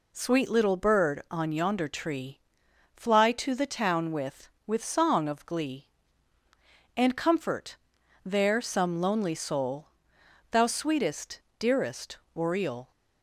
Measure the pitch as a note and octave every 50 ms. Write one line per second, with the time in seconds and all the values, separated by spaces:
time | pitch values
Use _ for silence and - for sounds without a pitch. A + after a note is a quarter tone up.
0 | _ _ _ - - - B3 C4+ B3 - G#3+ A#3 A3 G3 F#3+ F#3 - G#3+ A3 G3+
1 | F3 D3 C#3+ - - _ - E3 D#3+ D#3+ D#3 D#3 E3+ F#3+ G#3+ F#3+ D#3+ C#3+ - -
2 | - E3+ C#3+ C3 C3 C3+ - _ _ _ _ _ _ _ _ _ _ _ _ -
3 | - A#3 A3 G#3+ A3 A3+ B3 - - C#4 B3+ A#3+ C#4+ C#4 - - A3+ F#3+ E3+ E3
4 | E3 E3 D#3+ D3+ C3+ C3+ - - - - _ _ _ - G#3+ A3 - - - D#4+
5 | E4 E4 B3+ F3 D3+ D3 D3 D3 - - E3+ E3 D#3 C3+ C3 C3+ _ _ _ _
6 | _ _ _ _ _ _ _ _ _ _ _ _ _ _ _ _ _ _ _ -
7 | B3 C4 B3+ - - D#4+ E4+ D#4+ - G3+ D3 G2+ _ - - _ _ _ _ _
8 | _ _ _ _ _ F#3+ G3 G3+ G3 G3+ G#3+ A#3 A#3+ - - G3+ F3+ F3 E3+ E3+
9 | F3 F#3+ G#3+ A3+ G#3 F3 D#3+ - - - D#3+ C#3 C3+ B2 C3+ D3 - _ _ _
10 | _ _ _ _ _ _ _ _ _ _ - A3+ A#3 A#3 - - - D4 D#4 D4+
11 | A3 D#3 C#3+ - - _ - - _ _ _ _ G#3+ A#3 C4 C4 D#3+ A#2+ - -
12 | - _ - - _ _ _ E3 E3 E3 F3 G3+ F#3+ D3 A#2+ A#2+ B2+ _ _ _
13 | _ _ _ _